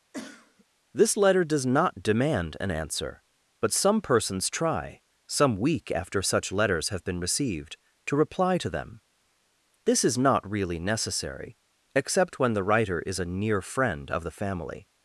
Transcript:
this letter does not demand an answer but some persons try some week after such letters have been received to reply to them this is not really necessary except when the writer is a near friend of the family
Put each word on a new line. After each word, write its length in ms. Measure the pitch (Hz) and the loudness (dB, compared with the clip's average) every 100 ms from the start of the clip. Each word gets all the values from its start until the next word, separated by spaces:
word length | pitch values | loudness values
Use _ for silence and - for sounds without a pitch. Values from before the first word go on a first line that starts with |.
| _ 269 - - _ _ _ _ _ | _ -14 -14 -20 _ _ _ _ _
this 220 | 123 220 | 2 4
letter 300 | 220 196 185 | 6 4 4
does 200 | 160 151 | 2 0
not 380 | 127 135 175 - | 2 2 2 0
demand 540 | 107 110 143 123 82 - | 0 2 2 0 -2 -4
an 120 | 98 | -4
answer 520 | 80 76 - 73 - _ _ _ _ | -2 -4 -6 -6 -10 _ _ _ _
but 120 | 110 | -2
some 280 | - 190 214 | 2 2 2
persons 480 | - 120 - 95 - | 2 2 2 -4 -4
try 520 | - 165 110 69 - _ _ - | -2 -2 -2 -6 -14 _ _ -8
some 280 | - 143 | 2 2
week 360 | 95 113 147 - | 4 0 0 -2
after 300 | - 90 101 | -6 -2 -2
such 300 | - 107 - | 0 -2 -2
letters 380 | 95 107 85 - | 0 2 0 -2
have 160 | 95 | -6
been 160 | - 90 | -4 -4
received 560 | 90 - 139 80 73 - _ _ - | -4 -2 -2 -4 -8 -18 _ _ -4
to 100 | 147 | 0
reply 400 | 151 - 185 180 | 0 2 0 2
to 120 | 104 | 0
them 320 | 78 - 110 _ _ _ _ _ _ _ _ | -4 -8 -16 _ _ _ _ _ _ _ _
this 180 | - 247 | 0 2
is 160 | 180 120 | 2 4
not 300 | 135 113 95 | 4 2 0
really 300 | 104 92 85 | -4 -2 -2
necessary 760 | 90 110 - - 78 67 - - _ _ _ | -2 -2 -4 -4 -6 -10 -14 -18 _ _ _
except 440 | 135 - 190 180 - | -4 0 0 0 2
when 140 | 127 | 0
the 100 | 104 | 2
writer 360 | 92 107 104 85 | 2 2 2 -2
is 180 | - 92 | -4 -6
a 60 | |
near 360 | 87 92 107 101 | -4 -2 0 0
friend 500 | - - 127 76 69 | -2 -2 0 -2 -4
of 120 | 82 | -6
the 80 | 82 | -6
family 580 | - 101 92 73 - - _ | -6 -4 -4 -6 -10 -16 _